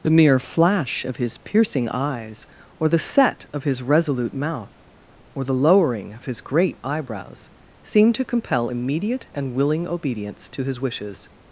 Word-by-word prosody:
The 160 - +2
mere 155 -5 +7
flash 165 - +1
of 130 - -5
his 120 -3 -3
piercing 205 - +1
eyes, 120 -5 -5 0.3
or 155 - +2
the 165 - +4
set 265 - +3
of 145 -1 -6
his 130 -3 -1
resolute 140 -4 +1
mouth, 135 -6 -5 0.6
or 135 - -3
the 135 0 -2
lowering 130 - +3
of 120 - -17
his 125 -4 -5
great 170 +7 0
eyebrows, 130 - -7 0.3
seemed 215 +2 +4
to 260 - -1
compel 130 - -1
immediate 155 - -3
and 135 -3 -5
willing 150 +5 +1
obedience 125 -13 -5
to 135 - -4
his 135 -1 -4
wishes. 105 -6 -6
140 Hz, 160 wpm, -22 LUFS, 125-165 Hz, 0.6 s, mere